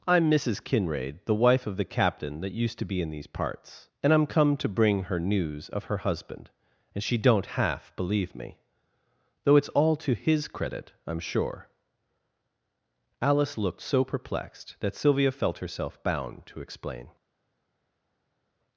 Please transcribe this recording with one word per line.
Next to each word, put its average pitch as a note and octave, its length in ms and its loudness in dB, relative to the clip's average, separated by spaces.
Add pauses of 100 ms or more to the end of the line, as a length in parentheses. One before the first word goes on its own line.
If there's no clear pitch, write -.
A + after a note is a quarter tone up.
'I'm E3+ 220 4
Missus D3 300 2
Kinraid, D#2 640 -2
the G#2+ 100 4
wife B2 320 4
of G2 100 -6
the G2 80 -2
captain D#2+ 560 -2
that F#2+ 120 -6
used A#2 260 -4
to G2+ 60 -2
be F#2 180 -2
in D#2 80 -4
these D2+ 160 -8
parts, - 640 -8 (120)
and C#3+ 100 4
I'm D#3 140 4
come D3 320 2
to C#3 100 -4
bring G#2 360 2
her F#2 160 -2
news E2+ 500 -2
of - 160 -6
her G#2 120 -4
husband, E2+ 520 -4 (460)
and G2+ 80 -4
she A#2+ 160 -2
don't G#2+ 260 4
half - 500 -4
believe F#2+ 380 -2
me, A#1 280 -12 (840)
though D3 140 6
it's C#3 120 2
all D#3 280 2
to - 180 0
his D3+ 320 -2
credit, - 440 -8 (140)
I'm E2 140 -4
sure.' - 480 -4 (1500)
Alice C#3+ 380 0
looked G2 220 -2
so C3+ 220 2
perplexed - 760 -6
that G2+ 160 -2
Sylvia C#3 360 2
felt F#2 280 -2
herself E2 420 -6
bound C#2+ 460 -4
to - 140 -14
explain. C2 500 -10 (1700)